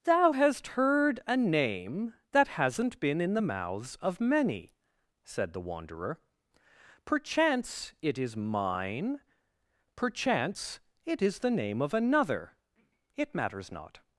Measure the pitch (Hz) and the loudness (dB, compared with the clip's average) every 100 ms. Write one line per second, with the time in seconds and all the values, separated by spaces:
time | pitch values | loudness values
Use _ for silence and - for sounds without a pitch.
0 | - 339 339 269 285 269 - - 269 285 | 4 6 6 6 4 2 -6 0 2 4
1 | 294 233 - 254 226 156 127 95 92 160 | 2 0 -2 2 4 4 2 0 -6 -6
2 | 226 - _ 285 269 - 131 127 240 - | -8 -10 _ 4 4 2 0 2 -2 0
3 | 143 156 175 214 190 98 87 98 123 - | 0 0 0 0 0 -2 -4 -6 -8 -6
4 | 185 180 233 302 240 101 82 _ _ _ | -6 -2 2 2 2 -2 -10 _ _ _
5 | _ _ - - 95 92 87 85 80 82 | _ _ -10 -4 -4 -4 -6 -8 -10 -8
6 | 95 160 _ _ _ _ _ _ - - | -8 -8 _ _ _ _ _ _ -20 -20
7 | - 294 - - 320 254 - - - _ | -2 -2 0 2 4 2 -2 -12 -14 _
8 | 156 131 127 113 107 107 95 92 95 113 | -4 -2 -4 -4 -2 0 0 -2 -4 -4
9 | 220 285 _ _ _ _ _ _ _ - | -6 -6 _ _ _ _ _ _ _ -4
10 | 247 - 262 175 143 202 - - _ _ | -4 -2 0 0 0 -4 -12 -12 _ _
11 | - 330 202 - 247 220 104 107 143 220 | -6 0 0 0 -2 0 -2 -2 -2 0
12 | 233 302 196 98 82 _ _ _ _ _ | 2 2 2 -2 -6 _ _ _ _ _
13 | _ - 285 170 110 98 92 85 80 - | _ -6 -4 -2 -4 -4 -10 -12 -14 -20
14 | _ | _